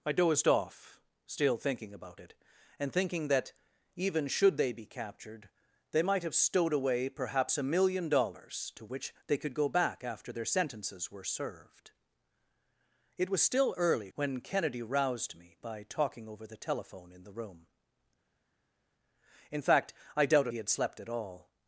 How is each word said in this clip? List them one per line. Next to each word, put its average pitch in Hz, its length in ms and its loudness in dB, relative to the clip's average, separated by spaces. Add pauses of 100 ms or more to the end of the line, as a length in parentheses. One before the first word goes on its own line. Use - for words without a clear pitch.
I 151 80 -2
dozed 160 360 4
off, 110 520 0 (280)
still 135 300 2
thinking 117 360 -4
about 92 260 -14
it 87 140 -18 (460)
and 139 120 -4
thinking 175 360 -2
that, 135 240 2 (440)
even 160 320 0
should 170 300 6
they 135 140 2
be 110 160 -10
captured, 110 640 -10 (420)
they 156 100 4
might 185 220 2
have 165 100 -4
stowed 170 400 2
away 131 360 2
perhaps 131 480 0
a 143 60 0
million 180 460 2
dollars 120 680 0
to 113 100 -14
which 127 280 -8 (140)
they 147 100 2
could 139 160 -6
go 147 160 0
back 143 340 0
after 120 300 -8
their 113 120 -4
sentences 110 680 -4
were 98 120 -14
served. - 680 -8 (1300)
It 185 120 0
was 190 140 2
still 254 340 2
early 143 360 2
when 139 280 -2
Kennedy 143 420 -2
roused 127 520 -2
me 85 260 -20
by 110 220 -8
talking 123 440 -2
over 107 180 -12
the 107 120 -14
telephone 98 540 -6
in 90 120 -18
the 104 80 -16
room. 98 340 -10 (1800)
In 147 120 -4
fact, 147 320 4 (200)
I 151 120 4
doubt 139 220 6
he 117 80 -4
had 107 120 -6
slept - 300 -2
at 101 100 -10
all. 101 420 -6 (160)